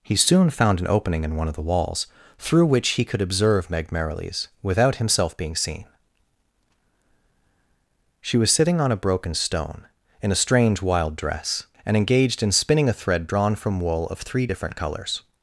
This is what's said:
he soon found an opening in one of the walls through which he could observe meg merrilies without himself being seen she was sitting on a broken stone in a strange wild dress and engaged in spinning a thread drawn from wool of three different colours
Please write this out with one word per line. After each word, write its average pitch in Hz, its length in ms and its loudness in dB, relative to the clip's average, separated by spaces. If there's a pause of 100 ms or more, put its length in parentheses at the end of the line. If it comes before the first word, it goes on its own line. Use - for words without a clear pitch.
he - 140 -2
soon 180 340 4
found 104 300 2
an 90 80 -4
opening 85 360 0
in 78 120 -4
one 80 120 -2
of 76 80 -4
the 78 60 -8
walls 85 460 -2 (300)
through 170 280 4
which 131 240 2
he 120 160 0
could - 160 -4
observe 98 480 2
meg 80 220 -4
merrilies 82 560 -4 (160)
without 110 320 2
himself 104 420 0
being 80 180 -6
seen - 300 -6 (2250)
she - 180 -2
was 113 140 4
sitting 170 280 2
on 139 120 0
a 110 60 0
broken 92 360 -2
stone - 540 -6 (340)
in 101 100 0
a 92 100 0
strange 117 400 2
wild 87 340 0
dress - 500 -6 (200)
and 104 120 0
engaged 123 460 2
in 104 80 2
spinning 147 380 2
a 110 40 0
thread 87 320 -2
drawn 101 300 0
from 101 240 -4
wool 82 300 -2
of - 100 -8
three 127 280 -4
different 90 300 -6
colours - 480 -8 (200)